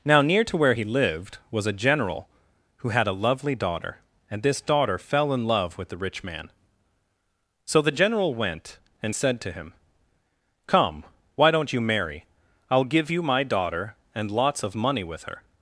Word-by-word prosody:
Now 150 Hz, 0 st, +7 dB
near 180 Hz, +10 st, +4 dB
to 185 Hz, -, -3 dB
where 145 Hz, -6 st, +5 dB
he 115 Hz, -2 st, 0 dB
lived 110 Hz, -5 st, -1 dB
was 110 Hz, -1 st, -3 dB
a 105 Hz, -, +1 dB
General 135 Hz, +6 st, 0 dB, 0.5 s
who -, -, -6 dB
had 110 Hz, -, +2 dB
a 95 Hz, -1 st, -4 dB
lovely 130 Hz, +5 st, 0 dB
daughter, 85 Hz, -8 st, -5 dB, 0.3 s
and 105 Hz, 0 st, -8 dB
this 140 Hz, -1 st, +1 dB
daughter 145 Hz, -3 st, +1 dB
fell 145 Hz, -1 st, 0 dB
in 120 Hz, -3 st, -1 dB
love 100 Hz, -6 st, 0 dB
with 95 Hz, -1 st, -10 dB
the -, -, -10 dB
rich 95 Hz, 0 st, -7 dB
man. -, -, -10 dB, 1.1 s
So 155 Hz, -, +4 dB
the 155 Hz, +1 st, +2 dB
General 190 Hz, 0 st, +2 dB
went 100 Hz, -9 st, -5 dB, 0.2 s
and 110 Hz, -1 st, -3 dB
said 130 Hz, -2 st, 0 dB
to 100 Hz, -, -7 dB
him," -, -, -14 dB, 0.9 s
Come, 75 Hz, 0 st, +3 dB, 0.3 s
why 155 Hz, +3 st, +7 dB
don't 155 Hz, -4 st, 0 dB
you 125 Hz, -, 0 dB
marry? 100 Hz, -10 st, -1 dB, 0.4 s
I'll 130 Hz, +1 st, +4 dB
give 160 Hz, +4 st, +1 dB
you 175 Hz, +1 st, -1 dB
my 130 Hz, -2 st, +2 dB
daughter 100 Hz, -4 st, -3 dB, 0.2 s
and 105 Hz, -2 st, -5 dB
lots 135 Hz, +7 st, +1 dB
of 105 Hz, -1 st, -6 dB
money 125 Hz, 0 st, 0 dB
with 85 Hz, -2 st, -11 dB
her." -, -, -12 dB
125 Hz, 185 wpm, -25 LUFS, 100-145 Hz, 1.1 s, Now